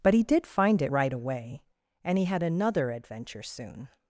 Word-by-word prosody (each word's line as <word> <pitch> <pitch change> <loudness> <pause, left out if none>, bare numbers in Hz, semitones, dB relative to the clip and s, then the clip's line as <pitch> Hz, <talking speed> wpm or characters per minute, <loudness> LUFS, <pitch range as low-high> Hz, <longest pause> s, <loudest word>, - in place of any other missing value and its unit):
But 195 - +6
he 230 +1 +6
did 320 +8 +2
find 200 +1 +3
it 135 - -1
right 135 -1 +1
away. 125 +1 -7 0.4
And 180 +2 +1
he 190 - +1
had 185 -1 -2
another 170 - 0
adventure 120 -1 -11
soon. - - -12
170 Hz, 190 wpm, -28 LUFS, 130-195 Hz, 0.4 s, But